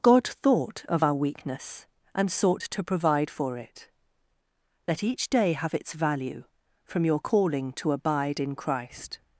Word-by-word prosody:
God 245 +1 +8
thought 255 -4 +1
of 165 -2 +3
our 145 -2 +5
weakness, 140 -2 -5 0.3
and 195 -1 +1
sought 185 0 +2
to 195 - -4
provide 160 -5 +2
for 130 -4 -4
it. 120 - -15 1.0
Let 165 +2 -1
each 245 +5 -1
day 215 -10 +4
have 160 0 -4
its - - -4
value 150 -5 -2 0.4
from 175 - -1
your 155 -2 +3
calling 150 - +1
to 155 +1 -1
abide 145 0 -1
in 140 0 -3
Christ. 125 -3 -5
155 Hz, 155 wpm, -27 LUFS, 140-185 Hz, 1.0 s, God